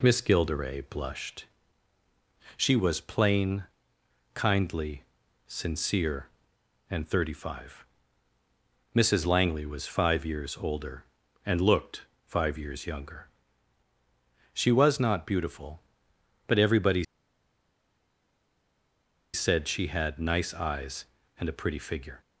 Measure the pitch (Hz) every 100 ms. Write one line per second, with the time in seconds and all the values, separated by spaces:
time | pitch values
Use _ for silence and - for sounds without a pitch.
0 | 127 113 - 92 80 73 67 67 67 -
1 | 67 69 - - - _ _ _ _ _
2 | _ _ _ _ - - - 127 92 85
3 | - - 104 101 95 101 95 _ _ _
4 | _ _ _ - 110 98 90 82 76 71
5 | _ _ _ _ _ - 87 80 - 101
6 | 80 67 - _ _ _ _ _ _ 87
7 | 80 95 78 73 82 69 62 - - _
8 | _ _ _ _ _ _ _ _ _ 117
9 | 110 95 85 90 90 78 73 73 - -
10 | 85 82 80 76 71 - 82 76 71 65
11 | _ _ _ _ - 87 95 92 - -
12 | - _ _ 87 80 73 73 67 - 73
13 | 71 76 - _ _ _ _ _ _ _
14 | _ _ _ _ _ - 123 120 151 135
15 | 120 95 - 95 80 - 69 78 _ _
16 | _ _ _ _ - 107 107 110 95 92
17 | 85 _ _ _ _ _ _ _ _ _
18 | _ _ _ _ _ _ _ _ _ _
19 | _ _ _ - - 85 73 - 85 85
20 | 78 71 82 85 85 87 80 71 67 -
21 | - _ _ _ 82 73 90 76 - 78
22 | 67 67 _ _